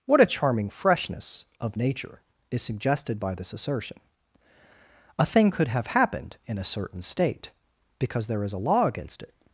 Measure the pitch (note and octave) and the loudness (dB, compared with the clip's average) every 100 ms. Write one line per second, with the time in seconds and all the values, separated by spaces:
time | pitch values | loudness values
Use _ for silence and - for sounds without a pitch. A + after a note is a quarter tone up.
0 | - C#4+ G3+ - C#3+ A#2 G2+ - G3 F3 | 6 6 6 6 2 2 -2 0 2 2
1 | - E3 - - - _ A2+ A2 B2+ C3+ | 0 -8 -8 -8 -12 _ -4 0 -2 -2
2 | - - _ _ _ B2 - G#2+ C3 C#3+ | -10 -16 _ _ _ -2 -2 -2 0 0
3 | - G#2+ G2 F#2 F#2+ - - C3 - - | -2 -4 -4 -4 -6 -4 -2 -4 -6 -16
4 | _ _ _ - _ _ _ _ _ _ | _ _ _ -20 _ _ _ _ _ _
5 | _ - D#3+ A#3 G#3 - D3 A#2+ - A#3+ | _ 0 4 6 4 2 0 0 0 2
6 | B3+ - - - - G#2 F#2 G#2 F#2+ F2+ | 2 0 -10 -14 -6 -4 -2 -4 -4 -4
7 | - - E3+ - - _ _ _ _ _ | -4 0 0 -2 -14 _ _ _ _ _
8 | B2 B2 A2 G#2+ G2+ F#2+ A#2 A3 F#3+ G#2 | -4 -2 -2 -2 -2 -4 0 2 2 -2
9 | C#2+ - - _ _ | -10 -12 -14 _ _